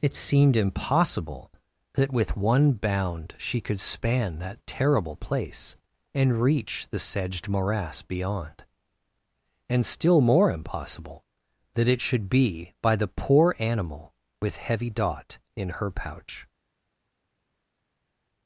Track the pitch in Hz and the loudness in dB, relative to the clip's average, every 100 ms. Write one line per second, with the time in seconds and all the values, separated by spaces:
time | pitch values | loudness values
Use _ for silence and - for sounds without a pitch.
0 | 143 - - 139 143 117 98 - - 147 | 0 2 4 6 6 4 2 -2 0 0
1 | 170 - 80 69 - - _ _ _ - | 2 0 -4 -10 -14 -20 _ _ _ -2
2 | 135 127 107 101 98 127 147 117 107 98 | 0 0 0 0 2 4 4 2 0 0
3 | 95 85 82 - - 120 - 104 - - | 0 -4 -10 -12 -6 -6 -4 -4 -2 -2
4 | 117 127 101 80 90 101 - - 139 131 | -2 0 -2 -4 -8 -8 -10 -2 2 2
5 | 80 73 - 139 - - - - _ _ | 0 -8 -4 -4 -4 -6 -8 -10 _ _
6 | _ 139 135 117 123 151 104 - - 104 | _ 0 2 4 2 2 -2 -8 -6 0
7 | - 101 92 90 - 98 95 107 82 - | 0 0 -2 -4 -2 0 0 -2 -2 -6
8 | - 92 92 101 76 - - _ _ _ | -6 -4 -4 -4 -8 -14 -20 _ _ _
9 | _ _ _ _ _ _ - 127 117 - | _ _ _ _ _ _ -2 0 2 2
10 | 165 170 120 143 196 82 - 85 73 - | 4 4 6 4 4 0 -6 -6 -6 -8
11 | 80 - _ _ _ _ _ - 117 123 | -10 -16 _ _ _ _ _ 0 0 2
12 | - 120 95 127 123 82 85 _ 113 110 | 0 -2 2 2 2 0 -12 _ 0 2
13 | 104 - - 139 170 - 113 113 87 69 | 0 -4 4 4 4 2 -2 -2 -4 -8
14 | - _ _ _ 104 - - 110 120 107 | -16 _ _ _ -6 -6 -4 -2 -2 0
15 | 101 73 - - _ - 92 - 101 - | -2 -2 -12 -16 _ -6 -6 -4 -4 -4
16 | 78 76 - - - _ _ _ _ _ | -8 -10 -14 -16 -16 _ _ _ _ _
17 | _ _ _ _ _ _ _ _ _ _ | _ _ _ _ _ _ _ _ _ _
18 | _ _ _ _ | _ _ _ _